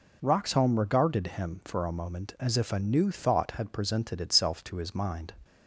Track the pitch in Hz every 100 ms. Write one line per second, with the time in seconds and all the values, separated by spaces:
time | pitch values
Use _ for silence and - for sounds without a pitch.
0 | _ _ 127 180 - 139 127 113 104 127
1 | 160 123 90 - 87 87 - 98 87 87
2 | 85 87 95 - 127 117 113 101 101 135
3 | 196 - 127 98 80 - 104 - 104 110
4 | 113 87 85 - 85 82 - 87 85 92
5 | 98 82 80 - - _